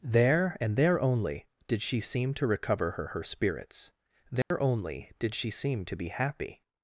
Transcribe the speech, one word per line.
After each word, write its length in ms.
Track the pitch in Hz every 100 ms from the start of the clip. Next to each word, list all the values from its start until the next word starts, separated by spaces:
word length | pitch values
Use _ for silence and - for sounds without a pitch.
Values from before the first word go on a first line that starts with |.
There, 540 | 143 117 123 160 185 -
and 160 | 110 107
there 220 | 165 175
only, 460 | 131 123 90 71 - _ -
did 160 | 110
she 160 | - 120
seem 340 | - 123 127
to 140 | 139 127
recover 440 | 104 - 104 85
her 180 | - 78
her 140 | 82
spirits; 680 | - - 101 73 - - - _ _ _ _
there 260 | 123 - 175
only 500 | 135 117 85 67 - -
did 140 | 113
she 160 | - 117
seem 340 | - 139 120
to 120 | 90 87
be 120 | 85
happy. 540 | - 135 - - - _ _